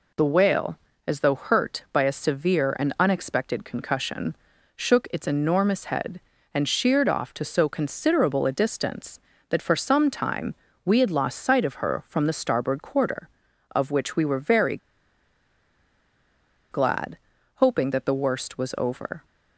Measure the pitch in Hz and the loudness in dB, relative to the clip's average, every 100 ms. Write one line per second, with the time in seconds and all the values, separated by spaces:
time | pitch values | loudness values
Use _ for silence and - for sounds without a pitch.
0 | _ - 147 160 190 - - 165 _ _ | _ 0 2 4 4 2 -2 -8 _ _
1 | - 147 143 139 - 220 - - _ 147 | -6 2 2 0 2 2 2 -8 _ 0
2 | 135 - - 139 170 175 135 - 139 - | 0 0 -2 0 0 2 0 0 -2 2
3 | 190 185 - 127 - 120 - 117 - 135 | 2 2 -2 -4 -2 -6 -4 -8 -4 -4
4 | - - - - _ _ _ - - 247 | -4 -6 -6 -6 _ _ _ -10 2 2
5 | - 165 - 147 147 185 202 196 - - | 2 -6 -2 0 2 2 2 -2 -4 -4
6 | - 180 _ _ _ 147 147 - 254 269 | -4 -10 _ _ _ -4 -2 0 2 4
7 | 240 147 123 - 151 - 151 - 147 - | 2 0 -4 -8 -2 2 2 0 -4 0
8 | 302 339 165 139 135 131 220 - - - | 0 2 2 2 0 0 -2 -2 -6 -6
9 | - - _ _ _ 165 - 165 - 285 | -16 -20 _ _ _ -4 0 0 4 4
10 | 294 - - - 78 - _ _ - 233 | 4 0 -4 -4 -6 -10 _ _ 0 2
11 | 240 151 131 - - 262 156 - 85 65 | 2 2 -2 -2 0 2 0 -4 -4 -4
12 | _ 160 151 156 - 120 123 139 - 277 | _ -2 0 -2 -2 -2 0 -4 -2 -2
13 | 226 - - _ _ _ _ - 139 143 | 0 -4 -12 _ _ _ _ -2 0 0
14 | - - 151 135 143 226 156 107 _ _ | 0 0 0 0 2 2 2 -2 _ _
15 | _ _ _ _ _ _ _ _ _ _ | _ _ _ _ _ _ _ _ _ _
16 | _ _ _ _ _ _ _ - 131 - | _ _ _ _ _ _ _ 0 0 0
17 | - - _ _ _ _ 262 240 135 131 | -6 -12 _ _ _ _ 2 2 0 -2
18 | - 135 139 127 - - 127 - 127 127 | -2 0 0 -2 -6 -6 -6 -2 -4 -4
19 | - 160 _ _ _ | -10 -10 _ _ _